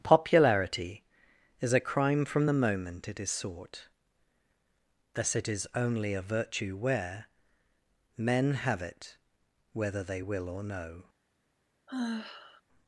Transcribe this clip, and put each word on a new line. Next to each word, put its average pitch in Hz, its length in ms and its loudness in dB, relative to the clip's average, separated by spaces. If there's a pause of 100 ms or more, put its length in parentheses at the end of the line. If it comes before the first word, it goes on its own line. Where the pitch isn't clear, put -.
Popularity 104 1000 6 (560)
is 120 140 2
a 127 60 6
Crime 143 460 2
from 147 220 2
the 147 80 2
Moment 95 540 0
it 104 120 -10
is 98 100 -6
sought; - 580 -10 (1300)
thus - 200 -2
it 117 140 -2
is 104 240 -4
only 117 400 -2
a 98 80 -4
Virtue 101 560 -4
where 107 500 -4 (920)
Men 123 360 2
have 113 300 -2
it - 340 -14 (560)
whether 104 300 -4
they 92 180 -6
will 92 300 -4
or 95 140 -8
no.' 90 400 -10 (1800)